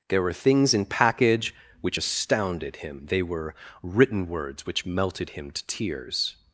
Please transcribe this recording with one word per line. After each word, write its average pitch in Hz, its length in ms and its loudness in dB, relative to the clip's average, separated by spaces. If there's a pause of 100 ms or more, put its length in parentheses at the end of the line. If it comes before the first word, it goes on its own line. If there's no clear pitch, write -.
There 95 120 4
were 90 120 0
things 135 400 6
in 101 120 2
package 113 680 4 (280)
which - 160 -2
astounded 87 800 -2
him; 71 280 -10
they 92 160 0
were 80 340 -4 (260)
written 98 460 0
words 73 380 -6
which - 200 -6
melted 90 460 -4
him 71 200 -12
to - 140 -12
tears. 71 720 -6 (180)